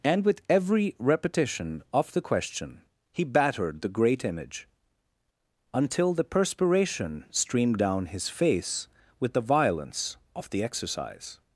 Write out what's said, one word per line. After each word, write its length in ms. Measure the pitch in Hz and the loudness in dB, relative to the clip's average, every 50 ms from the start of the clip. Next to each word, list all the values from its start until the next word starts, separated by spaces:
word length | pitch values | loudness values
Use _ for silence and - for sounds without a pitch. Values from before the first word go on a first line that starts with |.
| - | 2
And 220 | 143 170 202 196 | 2 2 4 2
with 160 | 208 185 - _ - | 0 0 0 _ 2
every 460 | 165 196 185 185 220 214 208 196 - | 2 2 4 2 2 2 2 0 -4
repetition 840 | _ 120 131 156 160 - 165 - 175 147 120 - - 85 80 80 76 - _ - | _ 2 2 2 2 0 -2 0 0 -2 -2 -2 -6 -6 -6 -8 -10 -10 _ 0
of 180 | 135 156 - - | 0 0 0 -4
the 80 | - | -6
question, 600 | - - 117 90 - - - - - 67 62 - _ _ _ _ _ _ _ | -2 0 -2 -2 -2 -4 -10 -10 -10 -10 -14 -20 _ _ _ _ _ _ _
he 100 | - 175 | -4 -4
battered 580 | 135 120 147 139 143 127 - 92 80 76 78 | 2 4 4 4 4 0 -2 -4 -4 -4 -4
the 80 | - 101 | -6 -4
great 360 | 95 110 113 117 131 127 - | 2 4 4 4 4 2 -2
image, 420 | 107 85 82 69 60 - - - _ _ _ _ _ _ _ _ _ _ _ _ _ _ _ _ _ _ _ _ _ - | -6 -6 -6 -8 -10 -14 -16 -16 _ _ _ _ _ _ _ _ _ _ _ _ _ _ _ _ _ _ _ _ _ -2
until 380 | 123 143 135 - - 175 180 175 | 0 0 0 0 0 0 2 2
the 100 | 160 156 | 0 -2
perspiration 1000 | _ - 190 196 - - - 185 175 175 190 196 175 - - 95 80 78 76 - _ | _ 2 2 2 2 0 0 2 2 4 2 2 0 -2 -6 -6 -6 -6 -10 -12 _
streamed 480 | - - - - - 120 120 120 113 | -4 -4 -2 0 2 2 2 2 2
down 300 | 101 101 98 95 95 92 | 2 2 2 2 0 -2
his 200 | 80 101 92 - | -4 -6 -8 -8
face 600 | - - - 170 165 113 87 - - - - - _ _ _ _ _ _ _ | -8 -2 0 2 2 2 2 -2 -4 -8 -8 -8 _ _ _ _ _ _ _
with 140 | 131 120 - | -4 0 0
the 140 | 131 113 | -2 2
violence 680 | 110 139 151 147 110 87 80 71 64 - - - - - - _ _ _ | 4 4 4 4 4 2 0 -6 -8 -8 -8 -8 -8 -10 -14 _ _ _
of 140 | 180 - - | -14 -10 -4
the 140 | - 98 107 | -2 -2 -2
exercise. 760 | 117 - - - 90 - - 65 - 98 - - - - _ _ _ _ | -2 -4 -6 -6 -6 -6 -6 -8 -10 -12 -16 -18 -20 -20 _ _ _ _